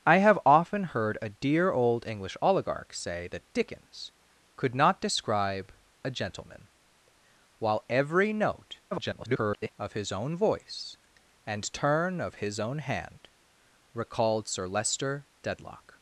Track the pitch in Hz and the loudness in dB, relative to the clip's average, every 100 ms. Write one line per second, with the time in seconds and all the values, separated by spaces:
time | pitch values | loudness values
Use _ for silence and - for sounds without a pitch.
0 | - 180 208 196 - 151 175 208 185 120 | 6 6 8 6 8 6 6 -4 -4 0
1 | 107 104 113 104 135 156 185 127 120 117 | 0 -2 -6 -4 0 2 2 4 4 2
2 | 113 107 95 - 170 185 - - - - | -2 -8 -8 0 2 2 0 -6 -8 -10
3 | 98 87 87 - _ 247 220 - _ - | -6 -6 -8 -10 _ -6 -6 -8 _ -18
4 | - _ _ _ _ - 131 123 160 196 | -18 _ _ _ _ -4 -4 4 2 4
5 | 208 - - 104 98 95 95 - _ _ | -2 -2 0 0 0 -4 -8 -18 _ _
6 | 131 123 101 - - - - _ _ _ | -8 -6 -6 -8 -16 -20 -20 _ _ _
7 | _ _ _ _ _ _ 110 107 - 123 | _ _ _ _ _ _ 0 0 0 0
8 | 143 170 208 214 175 85 - - _ 190 | 2 2 2 0 -2 -2 -12 -20 _ -6
9 | - 98 101 131 107 104 107 - 104 110 | -6 -8 -4 0 0 -2 -6 -8 -6 -6
10 | 98 98 131 170 208 107 - - - - | -4 -4 -4 0 2 0 -4 -12 -12 -16
11 | _ _ _ _ - 107 - - 143 151 | _ _ _ _ -8 -6 -6 -2 0 2
12 | 180 180 98 - 104 104 110 147 131 101 | 0 -4 -6 -4 -6 -4 -4 -4 -4 -4
13 | - - - _ _ _ _ _ _ 117 | -6 -16 -20 _ _ _ _ _ _ -8
14 | 110 - 113 110 - - 92 101 110 - | -6 0 2 2 -2 -6 -2 -2 -2 -2
15 | 139 143 - _ - - - - - - | -4 -6 -12 _ -6 -6 -10 -18 -20 -20